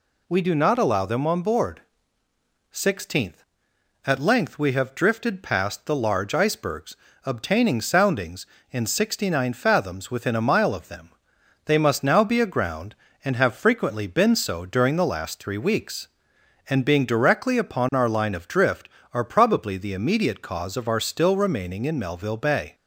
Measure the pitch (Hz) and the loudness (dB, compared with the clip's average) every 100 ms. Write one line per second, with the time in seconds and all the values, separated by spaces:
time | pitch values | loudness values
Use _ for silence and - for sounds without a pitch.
0 | _ _ _ 180 180 156 160 240 175 101 | _ _ _ 0 2 2 4 4 2 2
1 | 95 120 151 175 180 233 107 80 _ _ | 0 0 0 0 0 0 -2 -6 _ _
2 | _ _ _ _ _ _ _ - 190 196 | _ _ _ _ _ _ _ -2 -2 -2
3 | - 156 95 - _ _ _ _ _ _ | -4 -4 -4 -10 _ _ _ _ _ _
4 | - 131 156 247 156 - 147 131 127 - | -2 0 2 2 0 -2 -2 0 -4 0
5 | 180 220 240 185 - 101 98 - - 147 | 0 0 -6 -8 -4 -2 -2 -6 -6 -2
6 | 113 95 101 147 208 - 92 78 - - | 0 0 0 0 0 -2 -8 -8 -12 -20
7 | _ _ - 120 - 214 240 120 - 175 | _ _ -8 -8 0 2 2 0 2 2
8 | 202 127 85 92 - - _ 127 110 - | 2 0 -6 -12 -16 -20 _ -4 -2 -2
9 | 113 - 196 156 127 120 220 202 92 92 | -4 -2 -2 0 -2 0 2 2 0 -10
10 | - 123 123 113 117 185 202 92 - 82 | -8 -4 -2 0 2 2 2 -2 -8 -18
11 | 82 _ _ _ _ _ - 156 151 131 | -18 _ _ _ _ _ 0 4 4 2
12 | 139 175 214 233 220 135 90 80 98 - | 2 4 4 0 0 0 -2 -4 -12 -18
13 | _ _ 139 123 127 - 220 240 160 107 | _ _ -6 2 2 2 0 2 -2 -4
14 | 101 117 214 220 - 85 92 127 127 160 | -4 2 2 2 -2 -6 -2 2 2 2
15 | 165 80 80 - - 101 151 220 - - | 0 -2 -6 -8 -6 -4 -2 -2 -4 -14
16 | - _ _ _ _ _ - 135 123 147 | -14 _ _ _ _ _ -2 0 2 2
17 | 127 113 139 208 262 247 208 139 123 135 | 2 4 4 2 0 -2 -2 -2 0 2
18 | 120 110 107 87 - 180 160 90 - - | 2 0 -2 -4 -4 0 0 0 -12 -20
19 | _ 120 117 - 233 202 107 95 101 95 | _ -6 0 4 4 2 -2 -6 -4 -2
20 | 123 220 160 98 - 85 90 127 117 113 | 0 0 0 -4 -8 -6 -4 -4 -2 -2
21 | - - 170 196 202 123 90 95 131 151 | -2 0 2 2 0 -2 -4 -4 -4 -2
22 | 90 90 107 113 147 135 78 _ | -4 -4 -6 -2 0 -2 -4 _